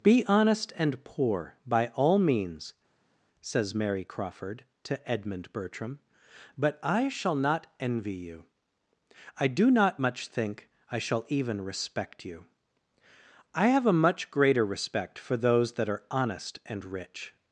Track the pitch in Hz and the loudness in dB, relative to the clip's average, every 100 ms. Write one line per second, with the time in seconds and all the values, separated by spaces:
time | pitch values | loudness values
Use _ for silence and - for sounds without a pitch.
0 | 202 240 - 202 214 214 - - 156 127 | 8 6 6 4 4 2 -4 -2 -2 -2
1 | - - 127 95 80 _ 120 117 120 - | -10 -2 0 0 -4 _ 0 0 0 2
2 | 143 202 175 117 92 80 - _ _ _ | 2 4 4 2 0 -8 -16 _ _ _
3 | _ _ _ _ - 127 101 107 107 95 | _ _ _ _ -4 -4 -2 -2 -2 -4
4 | 90 - 95 - 95 113 _ _ - 139 | -6 -8 -8 -8 -12 -12 _ _ -8 -8
5 | - 113 101 95 87 110 92 - 113 143 | -4 -4 -4 -8 -8 -10 -10 -10 -10 -12
6 | _ _ _ - - - 147 - 143 202 | _ _ _ -20 -20 -4 -4 -2 -2 -2
7 | 269 - 190 147 139 160 - _ 127 120 | -2 -2 -2 0 0 0 -4 _ -4 -4
8 | 101 92 87 82 82 _ _ _ _ _ | -6 -8 -10 -14 -20 _ _ _ _ _
9 | _ - - - 139 127 240 240 190 - | _ -20 -20 -2 0 4 4 4 2 2
10 | 127 - - - 110 104 _ _ _ 120 | -2 -2 -8 -4 -4 -6 _ _ _ -8
11 | - 117 - 143 120 104 95 95 - - | -2 -4 -2 -4 -2 -4 -6 -8 -8 -6
12 | 98 - 95 82 90 _ _ _ _ _ | -8 -12 -16 -16 -20 _ _ _ _ _
13 | _ - _ _ _ - 220 269 240 170 | _ -20 _ _ _ 2 4 4 4 6
14 | 160 180 - 143 139 127 104 98 - 110 | 4 2 -6 2 4 4 2 -2 -4 -6
15 | 92 - - 123 123 120 117 - 104 104 | -6 -14 -6 0 4 4 2 -2 -4 -4
16 | _ 135 123 87 - - - 104 92 92 | _ -2 -2 -4 -12 -16 -10 -10 -8 -10
17 | 90 - - _ _ | -10 -16 -16 _ _